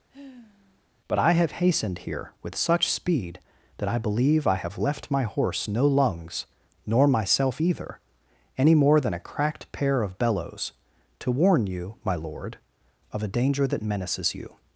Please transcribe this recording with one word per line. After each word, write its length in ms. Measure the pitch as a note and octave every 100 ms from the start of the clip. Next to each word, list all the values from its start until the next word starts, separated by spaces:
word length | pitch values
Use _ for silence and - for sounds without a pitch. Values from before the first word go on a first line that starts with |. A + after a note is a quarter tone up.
| _ C4+ C#4 B3+ A3 _ _ _ _ _ _
But 120 | G2
I 140 | C#3
have 180 | E3+ E3
hastened 480 | - F3+ - G2+ F2+
here 320 | - D2+ - _
with 140 | G2+ -
such 360 | - E3+ -
speed 480 | - - D#3 F2 E2+ _ _ _ -
that 120 | G2
I 80 | A#2
believe 500 | A2 G#2 C3+ D#3 C3+
I 80 | F#2
have 220 | F2 F#2+
left 340 | A#2 C#3+ -
my 120 | C#3
horse 440 | A#2 - G#2+ - -
no 180 | G#2+ C#3+
lungs, 600 | C#3 C3 E2+ E2 - - _ _ _ -
nor 220 | A#2 D3
myself 540 | A#2+ G2+ - C3+ B2
either, 400 | E3+ D#3+ D2+ - _ _ _ _ _ -
any 180 | C#3+ D#3+
more 240 | C#3+ D3+
than 140 | B2
a 60 | F2
cracked 520 | - - D3+ - -
pair 300 | - C#3 C3+
of 160 | G2+ F2+
bellows, 560 | A#2+ G2 E2 E2+ - _ _ _ _ _
to 120 | -
warn 340 | B2 F#3+ D#3+ G2+
you, 280 | F2+ F2+ -
my 120 | G#2 F2
lord, 420 | D#2+ D2 G#2 - _ _ _ _ _
of 120 | G#2+
a 40 | G#2
danger 400 | A#2+ C3 C#3 C#3
that 140 | C3
menaces 540 | G#2+ G2+ F#2 - E2+ D#2
you. 200 | D2+ - _